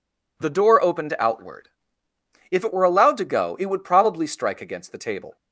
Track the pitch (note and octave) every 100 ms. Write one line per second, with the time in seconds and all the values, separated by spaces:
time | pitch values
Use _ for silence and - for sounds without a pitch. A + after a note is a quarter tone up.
0 | _ _ _ _ D#3 D3+ G#3 A3+ F3 E3+
1 | D3+ - A2+ - F2+ A#1+ _ _ _ _
2 | _ _ _ _ _ F3+ A3 F#3 F#3 F3+
3 | C4+ B3+ D#3 B2 E2+ E2+ F#3+ G2 - F3+
4 | G3+ E3 D#3 - A2 F#2+ F#2+ F2+ - G#2+
5 | A#2 G2 D2 _ _